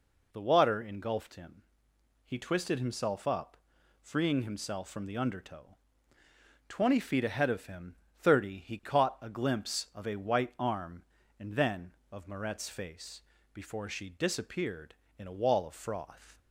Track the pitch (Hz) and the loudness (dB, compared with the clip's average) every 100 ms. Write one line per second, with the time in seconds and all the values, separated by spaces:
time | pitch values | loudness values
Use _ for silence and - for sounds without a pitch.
0 | _ _ _ 110 104 165 135 107 110 101 | _ _ _ -8 4 8 8 4 -4 -8
1 | 113 110 - - 82 85 _ _ _ _ | -2 -4 -4 -16 -16 -18 _ _ _ _
2 | _ _ _ 123 - 180 180 143 127 - | _ _ _ -8 0 -2 0 0 0 0
3 | 110 98 143 104 - - _ _ _ _ | -2 0 0 -2 -4 -18 _ _ _ _
4 | - 151 165 143 110 101 - 98 92 110 | -4 0 2 2 0 -6 -6 -6 -6 -8
5 | 98 107 127 95 - 76 - - _ _ | -6 -2 -2 -2 -12 -18 -18 -20 _ _
6 | _ _ _ _ - _ _ - 226 262 | _ _ _ _ -20 _ _ 2 4 4
7 | - 135 113 104 143 107 - 90 90 - | 4 0 2 2 2 0 -4 -12 -14 -16
8 | _ _ 175 139 101 95 - 117 - 143 | _ _ 6 6 6 -10 -10 -10 2 4
9 | 131 - 113 110 135 120 - - - 107 | 4 0 -10 -2 0 0 -2 -6 -6 -6
10 | 107 104 98 120 127 - 123 104 85 87 | -4 -4 2 2 2 0 0 0 -4 -12
11 | _ _ _ _ 104 107 135 95 87 _ | _ _ _ _ -4 2 2 2 -10 _
12 | _ 101 90 98 107 104 - - 87 85 | _ -14 -10 -6 -6 -6 -8 -8 -10 -10
13 | - - _ _ _ - - 110 101 - | -16 -16 _ _ _ -16 -10 -8 -6 -8
14 | 95 87 175 170 110 - 156 82 78 - | -10 -2 -2 -2 -6 -4 -4 -6 -14 -20
15 | _ - 92 95 120 113 82 - - 101 | _ -16 -12 0 4 4 2 -8 -6 -6
16 | 76 - - - _ | -8 -16 -20 -20 _